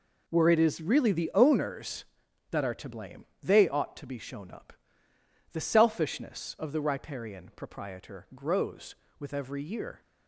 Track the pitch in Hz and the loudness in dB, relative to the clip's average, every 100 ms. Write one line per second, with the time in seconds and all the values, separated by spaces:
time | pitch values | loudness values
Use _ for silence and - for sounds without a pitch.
0 | _ _ _ 170 165 165 160 139 160 277 | _ _ _ 4 6 6 4 2 2 4
1 | 240 160 165 190 269 233 107 92 113 - | 4 2 2 6 6 6 0 -6 -10 -12
2 | - _ _ _ _ 160 135 117 131 113 | -16 _ _ _ _ -2 -2 -4 -10 -10
3 | 95 98 - _ 139 208 175 143 - - | -10 -12 -20 _ 4 6 6 2 -4 -8
4 | 127 123 - 117 92 90 - - _ _ | -10 -10 -10 -12 -12 -16 -18 -20 _ _
5 | _ _ _ _ _ 160 - 220 226 - | _ _ _ _ _ -8 2 4 4 4
6 | 151 - 117 - - - 151 151 147 139 | -4 -4 -10 -12 -14 -8 -6 -2 -2 -4
7 | - 135 113 95 87 - 139 - 101 92 | -6 -8 -8 -10 -14 -14 -12 -10 -10 -12
8 | - 95 - 131 139 190 117 - - - | -12 -16 -14 -10 -2 0 -2 -6 -18 -18
9 | _ _ 143 143 131 139 151 226 139 - | _ _ -8 -6 -6 -8 -6 -6 -8 -10
10 | _ _ | _ _